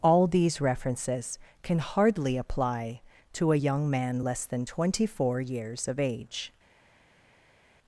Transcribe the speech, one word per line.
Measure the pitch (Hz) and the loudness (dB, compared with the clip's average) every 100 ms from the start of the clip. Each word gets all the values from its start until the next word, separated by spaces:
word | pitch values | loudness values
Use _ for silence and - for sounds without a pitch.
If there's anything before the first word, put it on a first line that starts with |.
All | 165 175 | 6 6
these | 180 180 170 156 | 6 4 2 2
references | 139 123 131 123 - 123 - - - _ | -2 0 -4 -4 -4 -4 -6 -12 -16 _
can | - 170 | -2 -2
hardly | 135 - 214 202 135 | 0 4 4 4 -2
apply | 127 120 - 123 120 117 120 - - _ | -2 -2 -2 0 -2 -6 -10 -18 -20 _
to | - 160 | 0 2
a | |
young | 151 139 139 147 | 4 2 0 0
man | 131 127 127 | 0 0 -2
less | 127 123 - | -2 -4 -4
than | 123 | -4
twenty | 123 - 175 190 220 | -4 -2 -2 0 -2
four | - 127 127 | 0 0 0
years | 127 123 110 120 - | -4 -6 -8 -8 -6
of | 131 | -2
age. | 139 117 - - - _ _ _ _ _ _ _ _ _ _ _ _ _ | -2 -2 -8 -10 -12 _ _ _ _ _ _ _ _ _ _ _ _ _